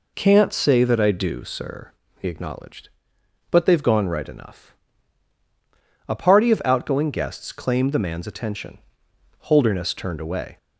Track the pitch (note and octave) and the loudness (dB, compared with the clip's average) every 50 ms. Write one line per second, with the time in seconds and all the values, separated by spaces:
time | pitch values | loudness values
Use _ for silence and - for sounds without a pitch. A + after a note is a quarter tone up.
0 | _ _ _ - - G3 G3+ G3+ G#3 G#3 - - - D3 C3 A#2+ B2+ A#2+ A#2+ A2 | _ _ _ 0 2 4 6 6 4 2 -2 -2 0 2 4 4 4 2 2 2
1 | G#2+ G#2+ G2 F#2 F#2+ F2 B1+ A#1+ A#1 - - - - - - - - - _ _ | 2 0 0 0 -4 -4 -4 -6 -10 -12 -12 -10 -10 -10 -12 -14 -16 -20 _ _
2 | _ _ _ _ - F2+ E2 - F2 D#2+ D2 - - - - - - _ _ _ | _ _ _ _ -8 -8 -6 -6 -10 -10 -10 -12 -14 -18 -20 -20 -20 _ _ _
3 | _ _ _ _ _ _ _ _ _ _ - F3 - - F3 D#3 C#3 B2+ A2 G#2+ | _ _ _ _ _ _ _ _ _ _ 0 2 4 4 2 4 4 2 2 2
4 | G2+ F2+ E2+ D#2 D2 C#2+ C2 A1 - - - - _ _ _ _ _ _ _ _ | 0 -2 -4 -4 -6 -8 -12 -16 -18 -18 -20 -20 _ _ _ _ _ _ _ _
5 | _ _ _ _ _ _ _ _ _ _ _ _ _ _ _ _ _ _ _ _ | _ _ _ _ _ _ _ _ _ _ _ _ _ _ _ _ _ _ _ _
6 | _ - - - - F3+ F#3+ G#3 A3+ A#3+ A3 E3+ - B2+ B2+ B2 - - C#3 C#3 | _ -8 -8 0 4 6 6 6 6 4 0 2 2 0 0 0 0 -2 0 0
7 | D#3 D#3 B2 F2 D2 - - - - - - - - B2+ B2 B2+ C3 C#3 C#3 B2+ | 0 -2 -2 -4 -4 -4 -6 -12 -16 -16 -16 -6 -4 -2 0 0 0 0 0 -2
8 | G2 E2+ E2 E2+ F2+ G#2+ - - A#2+ A2 G#2 - - - - - _ _ _ _ | -2 -2 -4 -6 -8 -10 -10 -6 -6 -6 -6 -8 -10 -14 -16 -20 _ _ _ _
9 | _ _ _ _ _ _ _ _ _ - D#3 D3+ B2 A2+ G2+ F2+ E2+ - - - | _ _ _ _ _ _ _ _ _ 4 4 4 4 4 0 0 -4 -6 -8 -6
10 | - F#2+ E2+ D2 D#2+ D#2+ F2+ F2+ - - - _ _ _ _ | -6 -6 -6 -6 -6 -6 -6 -6 -6 -8 -14 _ _ _ _